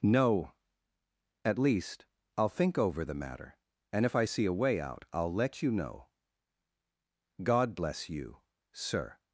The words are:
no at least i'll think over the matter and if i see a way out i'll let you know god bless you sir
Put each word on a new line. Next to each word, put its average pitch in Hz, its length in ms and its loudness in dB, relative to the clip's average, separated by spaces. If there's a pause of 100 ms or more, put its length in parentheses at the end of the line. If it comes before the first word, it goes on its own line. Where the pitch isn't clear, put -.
no 110 520 4 (920)
at 107 140 2
least 127 460 0 (300)
i'll 107 140 2
think 180 280 0
over 82 280 0
the 73 80 -6
matter 69 440 -10 (360)
and 107 120 2
if 123 100 0
i 117 100 4
see 110 220 0
a 90 80 2
way 113 260 0
out 65 320 -8
i'll 85 220 -2
let 120 280 -2
you 139 100 0
know 67 360 -4 (1400)
god 120 320 2
bless 80 320 -4
you 69 320 -8 (320)
sir - 460 -6 (160)